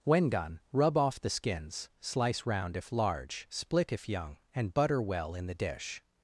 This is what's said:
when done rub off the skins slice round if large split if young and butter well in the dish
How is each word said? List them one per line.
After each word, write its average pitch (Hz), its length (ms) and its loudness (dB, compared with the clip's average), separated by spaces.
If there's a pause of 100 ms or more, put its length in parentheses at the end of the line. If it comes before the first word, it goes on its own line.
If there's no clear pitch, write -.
when 156 280 6
done 82 300 -2 (100)
rub 147 260 4
off 139 240 2
the - 80 -2
skins 82 680 -4
slice 120 480 0
round 95 280 0
if - 160 -6
large 92 580 -2
split - 420 0
if - 160 -4
young 85 300 -4 (180)
and 110 180 0
butter 143 280 2
well 87 320 -2
in 90 120 -6
the 90 80 -6
dish - 480 -6 (220)